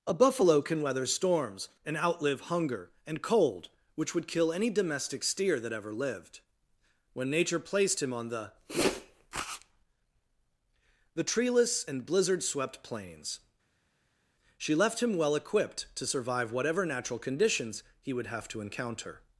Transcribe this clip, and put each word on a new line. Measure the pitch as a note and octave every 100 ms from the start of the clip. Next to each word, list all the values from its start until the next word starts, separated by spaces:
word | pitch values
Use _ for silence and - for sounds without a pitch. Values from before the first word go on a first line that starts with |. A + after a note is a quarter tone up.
| -
A |
buffalo | E3 C4 B3+ F#3 D3
can | C#3+ D#3+
weather | C#3+ C3
storms | C3 - F#3 E3+ A#2+ F#2+ - _
and | D3+
outlive | D3+ E3+ E3+ D3 C3+ -
hunger | E3+ D#3 A2 F2 _
and | - D#3
cold | - A3+ D3 F2+ - _ _
which | - D#3
would | E3+ -
kill | E3 E3
any | E3+ A#3
domestic | F#3+ F3+ C#3+ - C3
steer | - - G3 C#3
that | A2+
ever | A2 G#2
lived. | G#2+ C3+ G2 D#2+ - _ _ _ _ _ _ _
When | C3 C3
nature | D#3 F3 E3+
placed | - G3 G3 -
him | C3+
on | A#2+ A2+
the | A#2 G#2 - - - - - - _ _ - - - - _ _ _ _ _ _ _ _ _ _ _ _ _ _
the | D#3+
treeless | E3 - B3 A#3+ A#3+ -
and | - C3+ A#2
blizzard | F#3 F3+ F#3
swept | - C#3+ C3 -
plains, | - A2+ F#2 D#2+ D2+ - _ _ _ _ _ _ _ _ _ _ _ _
she | - D3+
left | A3 A3
him | A#3+ F#3
well | D3
equipped | D3 - G#3 B2 - - -
to | C3
survive | C#3+ A#2 B2 A#2
whatever | B2 C#3+ E3 F3
natural | B2+ - A#2+
conditions | - C3+ A3 - A#2 G#2 - _
he | -
would | B2 A2
have | A2+ -
to | A2+
encounter. | G#2 - B2 A2+ F2+ - _